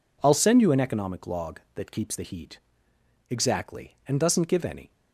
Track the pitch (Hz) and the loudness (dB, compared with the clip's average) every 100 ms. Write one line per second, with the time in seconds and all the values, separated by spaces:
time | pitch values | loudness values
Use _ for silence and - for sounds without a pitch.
0 | _ _ 143 151 208 247 208 135 131 110 | _ _ 2 4 6 6 6 4 0 -4
1 | 95 90 - 87 80 78 _ - 95 - | -6 -8 -6 -6 -6 -12 _ -12 -10 -8
2 | 107 - 90 87 76 - _ _ _ _ | -8 -8 -10 -12 -14 -20 _ _ _ _
3 | _ _ _ 117 131 92 - - - _ | _ _ _ -4 -2 -2 -6 -16 -18 _
4 | - 139 165 175 165 180 110 69 65 _ | -6 -2 0 0 0 -2 -2 -10 -18 _
5 | _ | _